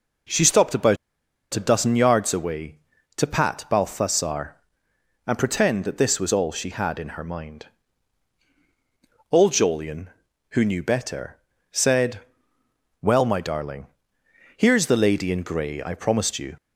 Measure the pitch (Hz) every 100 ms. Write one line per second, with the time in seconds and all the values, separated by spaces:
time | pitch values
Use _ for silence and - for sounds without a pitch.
0 | _ _ - - 165 - - 110 117 101
1 | _ _ _ _ _ 113 101 113 120 120
2 | 123 113 98 92 85 78 78 - _ _
3 | _ - 151 - 113 - - 107 92 -
4 | 101 - 82 73 78 _ _ _ _ _
5 | _ _ - 120 127 - 208 104 92 -
6 | - - 123 101 82 - 92 98 92 80
7 | 76 - 80 85 78 78 - _ _ _
8 | _ _ _ _ _ _ _ _ _ _
9 | _ _ _ 156 196 - 95 78 78 78
10 | 92 _ _ _ _ 123 110 90 80 123
11 | - 67 64 - _ _ _ - 135 127
12 | 123 104 _ _ _ _ _ _ _ _
13 | 92 127 123 98 82 78 73 69 67 _
14 | _ _ _ _ _ _ 220 247 160 117
15 | 107 101 92 90 87 82 73 73 71 90
16 | - 113 98 - 67 - _